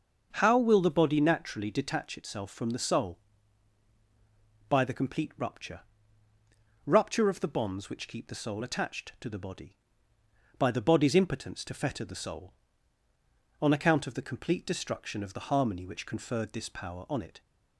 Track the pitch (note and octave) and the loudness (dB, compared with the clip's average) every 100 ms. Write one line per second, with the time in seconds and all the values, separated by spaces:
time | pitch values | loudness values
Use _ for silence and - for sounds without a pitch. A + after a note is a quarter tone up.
0 | _ _ _ - G#3+ B3 A3+ G#3 F3+ D#3+ | _ _ _ 2 4 6 6 6 6 4
1 | D#3 D3+ D3+ E3 - A2+ G#2 A#2+ C3+ D#3 | 4 6 4 2 -2 -6 -2 -2 -2 -6
2 | - - - G#2+ G2+ - A#2 A#2+ - E3 | -6 -14 -10 -10 -10 -6 -4 -4 0 0
3 | G2 E2+ _ _ _ _ _ _ _ _ | 0 -8 _ _ _ _ _ _ _ _
4 | _ _ _ _ _ _ - C3+ B2+ B2 | _ _ _ _ _ _ 0 2 2 -2
5 | C3 - - - A#2+ - - E2+ _ _ | -4 -2 -6 -6 -8 -8 -14 -14 _ _
6 | _ _ _ _ _ _ _ _ - G3 | _ _ _ _ _ _ _ _ 4 4
7 | - - G#3 F3+ F3 C#3 G#2+ F#2+ - B2+ | 6 2 2 2 -4 -2 -2 -2 -8 -12
8 | - A#2 - - - G#2 B2 - F3+ - | -10 -12 -10 -10 -6 -6 -6 -4 -4 -6
9 | - - B2 G2+ F#2 F#2+ D#2 _ _ _ | -14 -12 -10 -8 -10 -12 -16 _ _ _
10 | _ _ _ _ _ _ B2+ A#2 G#2+ E3 | _ _ _ _ _ _ 0 2 4 6
11 | C#3+ E3+ F#3 C3 - - - - C#3+ - | 6 4 4 -2 -6 -12 -12 -6 -6 -4
12 | G2 E2+ - D#2+ F#2 _ _ _ _ _ | -10 -8 -8 -10 -12 _ _ _ _ _
13 | _ _ _ _ _ _ D3+ C#3+ E3+ D#3 | _ _ _ _ _ _ 2 4 4 4
14 | - B2+ - A#2+ - F3 - - - - | 0 -8 -8 -8 -2 -2 -2 -6 -4 -8
15 | - G#2+ G2+ G2 - C#3 B2 F2+ F#2 F2+ | -6 -8 -6 -10 0 2 2 -2 -8 -12
16 | - A2+ - A#2 G#2+ A2 - - F2+ F2 | -8 -8 -4 -4 -4 -8 -10 -10 -10 -10
17 | - C#3 F2 - _ _ _ | -6 -6 -6 -16 _ _ _